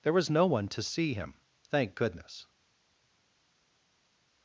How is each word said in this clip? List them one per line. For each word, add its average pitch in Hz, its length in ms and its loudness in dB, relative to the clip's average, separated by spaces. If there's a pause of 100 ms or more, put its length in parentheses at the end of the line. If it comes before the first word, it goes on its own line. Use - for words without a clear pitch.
There 156 100 2
was 170 180 2
no 165 160 4
one 110 220 0
to - 120 -8
see 156 320 -4
him, 82 220 -8 (320)
thank 131 260 0
goodness! - 540 -6 (2000)